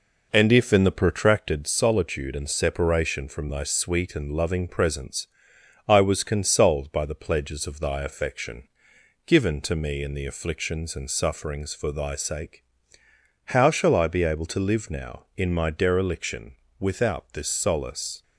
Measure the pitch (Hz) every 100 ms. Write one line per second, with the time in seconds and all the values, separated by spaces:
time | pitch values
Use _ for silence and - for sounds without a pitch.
0 | _ _ _ 107 107 120 - 101 95 -
1 | 90 - 107 107 - 76 76 - 120 107
2 | 82 - 67 71 73 - 85 - 85 82
3 | 80 - 67 - 73 71 71 - - 87
4 | 90 78 73 76 82 90 87 - 87 73
5 | 65 - - _ _ _ _ _ - 104
6 | 98 98 - 104 95 - 101 73 69 78
7 | 73 76 - 82 71 73 - 71 76 69
8 | 69 - 71 - - 58 - _ _ _
9 | _ _ - 165 104 71 - 82 76 71
10 | 71 71 69 - 87 78 - 80 82 71
11 | 67 - 82 - 78 73 73 - 78 73
12 | 71 71 - 76 76 _ _ _ _ _
13 | _ _ _ _ - 127 139 - 180 104
14 | 82 87 82 78 82 - 98 110 - 71
15 | 62 64 _ - 90 85 80 78 92 90
16 | 95 82 - 58 55 - _ _ 95 -
17 | 117 76 _ - 76 - 101 80 62 -
18 | - - _